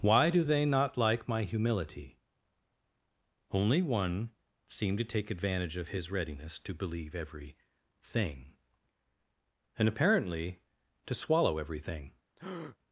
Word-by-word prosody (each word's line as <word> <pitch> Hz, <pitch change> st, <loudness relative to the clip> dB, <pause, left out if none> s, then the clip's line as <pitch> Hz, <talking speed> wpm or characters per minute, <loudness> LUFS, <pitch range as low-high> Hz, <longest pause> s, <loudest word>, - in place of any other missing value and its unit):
Why 115 Hz, +10 st, +7 dB
do 175 Hz, -1 st, +5 dB
they 150 Hz, -2 st, +3 dB
not 140 Hz, -1 st, +2 dB
like 115 Hz, -1 st, +3 dB
my 110 Hz, -2 st, 0 dB
humility? 95 Hz, -, -2 dB, 1.3 s
Only 105 Hz, -, +4 dB
one 110 Hz, -, -1 dB, 0.4 s
seemed 100 Hz, -1 st, -1 dB
to -, -, +2 dB
take 110 Hz, -2 st, -3 dB
advantage 90 Hz, -4 st, -2 dB
of 90 Hz, -1 st, -5 dB
his 90 Hz, -3 st, -4 dB
readiness 80 Hz, -4 st, -4 dB
to 95 Hz, -, -7 dB
believe 85 Hz, -3 st, -6 dB
every 75 Hz, -4 st, -9 dB, 0.4 s
thing, 75 Hz, -, -3 dB, 1.2 s
and 110 Hz, 0 st, +5 dB
apparently 90 Hz, -, +2 dB, 0.4 s
to -, -, -3 dB
swallow 160 Hz, -, +3 dB
everything. 75 Hz, -1 st, -7 dB
95 Hz, 115 wpm, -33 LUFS, 80-115 Hz, 1.3 s, Why